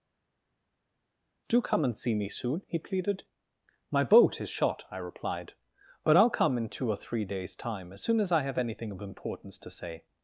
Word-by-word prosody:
"Do 240 +1 +4
come 155 - +1
and 120 -3 0
see 115 +1 0
me 105 -1 -1
soon," 130 - -2
he 165 - -2
pleaded. 190 +3 -2 0.7
"My - - +3
boat - - +7
is - - -4
shot," - - 0
I - - -8
replied; 90 -1 -6 0.5
"but 155 +1 +6
I'll 225 +5 +7
come 140 - +2
in 115 -2 -2
two 125 +1 -3
or 105 - 0
three 115 0 -3
days' 95 -2 -4
time, 95 -6 -6
as 100 - -9
soon 230 -1 +2
as 200 -4 +1
I 165 -2 +5
have 135 -1 -4
anything 115 -3 -2
of 100 +1 -9
importance 100 -1 -7
to - - -11
say... 85 -1 -6
120 Hz, 195 wpm, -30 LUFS, 100-165 Hz, 0.7 s, boat